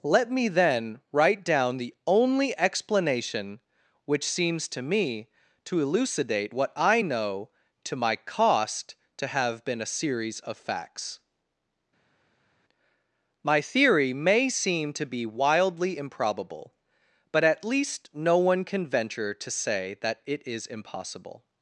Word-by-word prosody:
Let 235 +12 +3
me 255 -2 +1
then 120 - +2
write 180 +7 +4
down 130 -6 +2
the 120 -1 -7
only 255 +7 +3
explanation 140 - 0 0.5
which 145 -1 0
seems 170 -3 0
to 125 - -6
me 130 - -1 0.4
to 175 - -1
elucidate 140 - -1
what 135 +2 -1
I 220 +3 +5
know 110 - -3 0.3
to - - -5
my - - +1
cost - - 0 0.2
to - - -4
have 115 -1 -2
been 120 -3 -4
a 110 - -3
series 115 -7 -3
of - - -9
facts. - - -7 2.2
My 150 +1 +4
theory 150 - +4
may 195 - +4
seem 175 -11 0
to 150 +1 -5
be 125 -3 -5
wildly 170 - +2
improbable, 140 -2 -5 0.6
but 155 0 +4
at 160 +5 +3
least 275 +6 -2
no 170 +3 +3
one 185 +1 +3
can 185 0 -3
venture 110 -5 -2
to - - -11
say 95 +1 -2
that 115 0 -2
it 145 0 -5
is 115 -3 -6
impossible. 110 -3 -12
150 Hz, 135 wpm, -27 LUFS, 120-185 Hz, 2.2 s, I